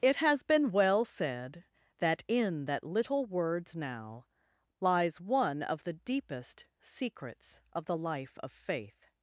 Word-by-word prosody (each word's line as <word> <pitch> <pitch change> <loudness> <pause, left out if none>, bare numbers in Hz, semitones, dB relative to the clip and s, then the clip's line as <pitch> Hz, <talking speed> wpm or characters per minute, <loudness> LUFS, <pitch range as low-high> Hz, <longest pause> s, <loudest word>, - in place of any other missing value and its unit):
It 265 +2 +7
has 295 -3 +5
been 305 -4 +4
well 200 +3 +6
said 140 - -5 0.3
that 165 -1 +2
in 195 - +1
that 140 -1 -2
little 240 - +1
words 175 -4 -2
now 120 -6 -8 0.5
lies 175 -4 +3
one 200 - +1
of 155 +1 -3
the 175 - -4
deepest 160 - -6
secrets - - -9
of 165 -1 -5
the 175 - 0
life 155 -5 -5
of 130 - -10
faith. 105 0 -7
170 Hz, 145 wpm, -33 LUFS, 145-225 Hz, 0.5 s, It